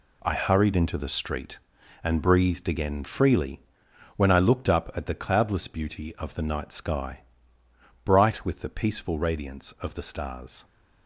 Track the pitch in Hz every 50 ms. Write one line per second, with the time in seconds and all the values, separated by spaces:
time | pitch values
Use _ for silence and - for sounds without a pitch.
0 | _ _ _ _ - 85 78 - - - 95 95 104 104 92 87 85 78 - 71
1 | 71 69 - - - - 69 64 67 - - - _ _ _ _ _ - - -
2 | - 82 82 78 73 90 92 92 92 92 87 - _ - 85 85 76 73 73 73
3 | 71 - - - 135 139 127 87 71 67 69 - _ _ _ _ _ _ _ _
4 | - - _ - 101 95 92 90 92 104 127 123 - - 87 85 - - - 85
5 | 78 - 87 - - - 95 101 117 104 101 90 - - - 80 78 76 - -
6 | 78 80 - - 80 73 - - 80 78 76 76 - - - - - - 80 71
7 | 67 65 67 - _ _ _ _ _ _ _ _ _ _ _ _ _ _ _ _
8 | _ - 95 95 104 110 104 - - 92 85 - - - _ - - 110 110 -
9 | - - 82 76 82 85 82 76 71 67 67 67 - - - _ - 78 - -
10 | - - - 85 73 67 64 64 64 62 - - - _ _ _ _ _ _ _
11 | _